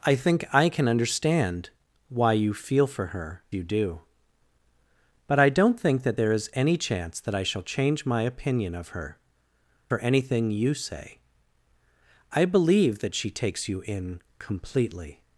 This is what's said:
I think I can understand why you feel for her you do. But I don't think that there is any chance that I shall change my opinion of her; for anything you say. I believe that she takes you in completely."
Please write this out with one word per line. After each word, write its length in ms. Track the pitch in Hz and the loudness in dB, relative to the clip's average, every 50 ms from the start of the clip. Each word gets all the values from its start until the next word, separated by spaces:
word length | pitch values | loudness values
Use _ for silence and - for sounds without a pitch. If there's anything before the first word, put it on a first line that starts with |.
| - | 4
I 120 | 147 139 | 2 0
think 300 | 127 - 180 170 165 - - | 2 2 0 0 0 -2 2
I 180 | - 139 156 170 | 2 4 4 4
can 180 | - - 139 | 2 0 0
understand 800 | 120 117 117 117 - - - - 156 165 165 120 90 87 87 87 - _ _ _ _ _ _ _ _ | 2 2 2 0 -2 -2 -2 0 0 2 2 0 -2 -4 -6 -10 -12 _ _ _ _ _ _ _ _
why 240 | 131 120 120 113 110 | -2 2 2 4 4
you 200 | 107 107 104 101 | 4 2 0 -2
feel 340 | - - - 135 135 143 | -4 -6 0 2 2 2
for 200 | 135 - - 95 | 2 0 -6 -6
her 360 | 87 - 92 80 78 90 - _ _ - | -6 -6 -8 -8 -10 -12 -16 _ _ -8
you 80 | 95 | -6
do. 400 | 87 85 104 107 107 92 82 80 _ _ _ _ _ _ _ _ _ _ _ _ _ _ _ _ _ _ _ _ _ _ _ _ _ | -4 -2 0 0 0 -2 -4 -8 _ _ _ _ _ _ _ _ _ _ _ _ _ _ _ _ _ _ _ _ _ _ _ _ _
But 100 | - 143 | 0 4
I 120 | 139 143 143 | 6 6 6
don't 300 | 135 180 196 240 233 - | 6 6 4 4 2 2
think 220 | - 165 131 131 | 2 2 2 2
that 160 | 131 127 107 | 0 -2 0
there 160 | - 113 107 | 2 2 2
is 180 | 110 107 - - - | 2 0 -2 -4 -2
any 240 | 131 131 156 175 | 0 2 2 2
chance 420 | 160 - - 113 90 85 82 - - | 0 0 -2 -2 -4 -4 -6 -10 -8
that 160 | _ - 101 | _ -4 -4
I 80 | 98 95 | -2 -2
shall 200 | - - 101 87 | -2 -4 -6 -8
change 420 | - - - 135 143 151 151 - | -6 -4 0 0 0 0 -2 -2
my 180 | 131 120 113 113 | -2 -2 0 -2
opinion 520 | 123 123 - - 143 127 123 104 90 85 | -2 -4 -4 -4 -2 -2 -2 -2 -4 -6
of 140 | 87 85 - | -8 -10 -10
her; 300 | - 90 76 73 - _ _ _ _ _ _ _ _ _ _ _ _ _ _ | -10 -10 -10 -10 -12 _ _ _ _ _ _ _ _ _ _ _ _ _ _
for 100 | _ 120 107 | _ -4 -2
anything 520 | 117 120 131 135 127 131 131 117 117 110 | 0 2 2 2 2 0 -2 0 0 -2
you 240 | 104 104 117 135 147 | -2 0 0 -2 -2
say. 420 | - - - - - - - - _ _ _ _ _ _ _ _ _ _ _ _ _ _ _ _ _ _ _ _ _ _ _ | -2 -6 -10 -12 -12 -14 -18 -20 _ _ _ _ _ _ _ _ _ _ _ _ _ _ _ _ _ _ _ _ _ _ _
I 140 | - 147 175 | 0 0 2
believe 540 | 185 180 196 170 160 190 214 190 127 104 - | 4 4 4 6 6 6 6 6 4 2 -2
that 160 | - 101 - | -6 -6 -6
she 160 | - - 107 | -4 -6 -6
takes 360 | - - - 101 90 - - | -6 -2 -4 -4 -4 -4 -6
you 140 | - 95 92 | -6 -6 -6
in 400 | - - 104 95 90 90 90 87 _ _ _ | -6 -6 -6 -6 -6 -8 -8 -10 _ _ _
completely." 840 | _ - - 104 90 - - - 135 120 107 - 90 82 78 - _ _ _ _ | _ -6 -6 -6 -6 -6 -4 -2 0 0 0 -4 -12 -14 -16 -18 _ _ _ _